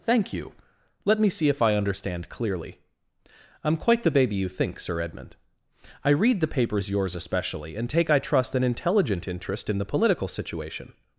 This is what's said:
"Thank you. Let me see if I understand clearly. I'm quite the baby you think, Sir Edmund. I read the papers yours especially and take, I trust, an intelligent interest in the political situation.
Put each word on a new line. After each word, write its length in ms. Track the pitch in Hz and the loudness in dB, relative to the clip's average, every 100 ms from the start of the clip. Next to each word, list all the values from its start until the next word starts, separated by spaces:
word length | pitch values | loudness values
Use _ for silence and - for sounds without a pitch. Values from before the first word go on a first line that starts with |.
"Thank 320 | - 240 - | 2 2 2
you. 200 | 90 73 - _ _ _ _ | -4 -8 -16 _ _ _ _
Let 140 | 196 214 | 0 4
me 100 | 214 | 2
see 180 | - 147 | 4 2
if 140 | 135 | 4
I 140 | 113 | 2
understand 520 | 104 101 95 98 87 87 | 4 0 -2 -4 -6 -8
clearly. 520 | - 113 90 82 - _ _ _ _ _ - - _ | -4 -2 -2 -6 -14 _ _ _ _ _ -20 -20 _
I'm 140 | 156 160 | -2 0
quite 240 | - 233 | 2 4
the 100 | 170 | 4
baby 240 | 135 127 | 4 2
you 140 | 101 92 | 2 -2
think, 300 | - 113 - | -2 -4 -4
Sir 200 | - 85 | -4 -4
Edmund. 360 | 82 - 76 - _ _ _ _ - - | -4 -8 -14 -18 _ _ _ _ -20 -4
I 60 | 143 | 0
read 320 | 147 233 208 | 4 4 2
the 60 | 156 | 0
papers 420 | - 120 104 101 | 0 0 0 0
yours 260 | 98 95 | -2 -2
especially 600 | 87 - 92 - 82 78 | -4 -2 -2 -2 -6 -8
and 140 | 80 120 | -6 -2
take, 200 | 160 165 | 0 2
I 80 | 143 | 0
trust, 380 | - 139 123 | 2 0 2
an 100 | 131 | 0
intelligent 640 | 127 120 170 208 139 90 92 | 0 0 2 2 2 0 -2
interest 400 | 87 - 101 - | -6 -4 -4 -2
in 100 | 98 | -2
the 60 | |
political 440 | 98 151 220 180 92 | -2 0 2 0 -2
situation. 680 | - - 82 78 - - _ _ | -4 -4 -6 -8 -10 -14 _ _